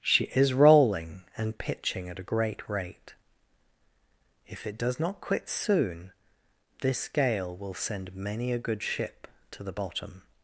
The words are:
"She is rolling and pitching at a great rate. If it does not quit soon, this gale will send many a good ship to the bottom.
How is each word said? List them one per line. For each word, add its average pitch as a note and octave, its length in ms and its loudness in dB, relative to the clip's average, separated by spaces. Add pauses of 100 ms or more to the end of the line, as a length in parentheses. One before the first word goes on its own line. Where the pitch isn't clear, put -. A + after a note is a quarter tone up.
"She - 240 2 (100)
is C3+ 180 4
rolling A2+ 680 6 (140)
and A2 200 -2
pitching - 520 -6
at F2+ 100 -8
a F#2+ 40 -10
great A2 460 -2
rate. F#2+ 460 -6 (1300)
If - 200 -10
it G#2+ 120 -6
does B2 200 -2
not F3 220 -4
quit - 280 -2
soon, F#2+ 640 0 (720)
this C3 260 0
gale G2+ 480 0
will G2 180 -8
send F#2+ 420 -6
many G#2+ 360 -2
a A#2+ 60 0
good A2+ 240 -2
ship - 460 -6 (240)
to - 100 -14
the G2 100 -6
bottom. F#2+ 500 -6 (220)